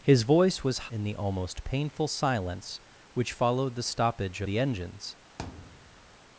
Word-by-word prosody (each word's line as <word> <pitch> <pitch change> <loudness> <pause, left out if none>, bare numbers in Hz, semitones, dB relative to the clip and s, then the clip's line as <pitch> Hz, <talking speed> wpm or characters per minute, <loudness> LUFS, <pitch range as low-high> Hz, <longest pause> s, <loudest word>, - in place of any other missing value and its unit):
His 135 -5 +8
voice 170 +9 +5
was 130 -3 -1
in 105 -2 -5
the 105 +1 -4
almost 95 -3 -4
painful 150 +3 -2
silence 115 -13 -2 0.3
which 125 -1 -1
followed 125 +1 +1
the 120 - -5
stoppage 105 -5 -1
the 100 +3 -1
engines. 105 -6 -3
120 Hz, 130 wpm, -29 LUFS, 100-135 Hz, 0.3 s, His